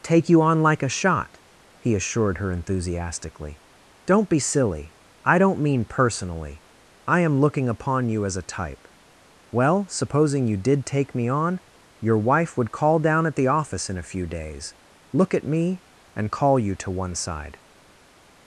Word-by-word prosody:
"Take 165 +1 +3
you 165 -2 +8
on 160 0 +4
like 155 -1 +4
a 135 - -1
shot," 120 - 0 0.4
he 120 - 0
assured 100 +1 -1
her 100 -2 -4
enthusiastically. 85 -4 -7 0.4
"Don't 195 +2 +4
be 165 -3 +3
silly. 100 - -1 0.3
I 175 - +6
don't 190 -4 +4
mean 140 -6 +1
personally. 85 - -3 0.4
I 165 - +4
am 150 -5 +2
looking 145 -3 +2
upon 130 +2 -2
you 110 -2 -2
as 95 -1 -3
a - - -5
type. - - -10 0.6
Well, 160 - +2
supposing 140 -6 +1
you 105 - 0
did 130 +7 +1
take 140 -1 -2
me 120 -2 -2
on, 165 +7 -1 0.4
your 110 0 +2
wife 140 +9 +2
would 120 -4 -2
call 155 +2 +3
down 160 +1 +3
at 160 - -2
the 135 -2 +2
office 130 - -1
in 95 - -6
a 85 - -9
few 90 +2 -7
days, 80 -4 -10 0.4
look - - +2
at - - +1
me 170 +6 -2 0.3
and 105 +1 -4
call 135 0 +3
you 100 -4 -3
to 95 - -8
one 90 -1 -6
side. - - -7
125 Hz, 170 wpm, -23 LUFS, 95-155 Hz, 0.6 s, you